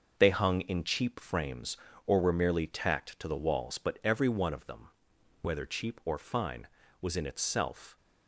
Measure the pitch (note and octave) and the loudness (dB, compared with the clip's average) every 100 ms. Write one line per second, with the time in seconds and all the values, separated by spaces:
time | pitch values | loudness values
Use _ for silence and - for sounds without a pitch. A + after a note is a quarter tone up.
0 | _ _ G2+ F#2 G2 F#2 - F2+ D#2 - | _ _ 6 6 2 2 0 -2 -2 -2
1 | B2 - - F2 C#2+ B1 A#1 - - - | -2 -4 -4 -2 -2 -6 -10 -10 -14 -8
2 | - G2 F2 F2 F2 E2+ D#2+ - - D2 | 2 4 6 4 4 2 -2 -2 0 -2
3 | - - D#2+ C#2+ D#2 C#2 B1 - F2 - | -4 -10 -6 -2 0 0 -2 -4 -4 -2
4 | G#2+ A2+ C3 A2 F2 C#2+ - A1+ A1+ _ | 0 2 2 2 0 -2 -10 -14 -16 _
5 | _ _ _ _ E2+ D2+ C#2 - A2+ - | _ _ _ _ -4 -4 -4 -4 -6 -4
6 | - D2+ - A#2+ F#2 B1 A#1+ _ - _ | -4 -4 -2 -2 -2 -6 -14 _ -20 _
7 | F#2 E2+ C#2+ - - A#2 C2+ - - - | -4 -2 -4 -4 -2 0 -2 -4 -18 -20
8 | _ _ | _ _